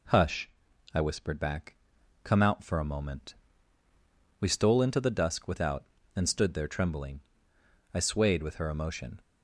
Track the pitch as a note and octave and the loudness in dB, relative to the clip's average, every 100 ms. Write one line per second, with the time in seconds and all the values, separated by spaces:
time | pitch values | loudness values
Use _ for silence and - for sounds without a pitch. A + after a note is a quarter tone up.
0 | - G#2+ D#2+ - - _ _ _ - E2 | 4 4 4 0 -10 _ _ _ -4 -2
1 | D#2 - - D2+ D2+ D2 - _ _ _ | -2 -2 -6 -4 -4 -6 -10 _ _ _
2 | _ _ - G2+ G#2 - - E2 D2+ D2 | _ _ 0 4 4 2 -4 -4 -2 -6
3 | C#2+ C#2 - - _ _ _ _ _ _ | -6 -10 -14 -20 _ _ _ _ _ _
4 | _ _ _ _ G2 - G#2+ A#2+ B2+ C3+ | _ _ _ _ -4 2 4 4 4 2
5 | B2+ G2+ E2 - - F2 D#2+ C#2 - _ | 0 0 -2 -2 -8 -2 -2 -2 -8 _
6 | _ - E2+ - G2 D#2 D2+ - F2+ D2+ | _ -4 -2 0 0 0 -6 -2 -2 -2
7 | C#2 C#2+ _ _ _ _ _ _ _ F2+ | -8 -12 _ _ _ _ _ _ _ -4
8 | - G#2+ G#2+ E2+ D2+ - D#2+ D2+ D#2 - | -2 2 2 2 -2 -4 -4 -2 -4 -6
9 | A#1+ - _ _ | -12 -14 _ _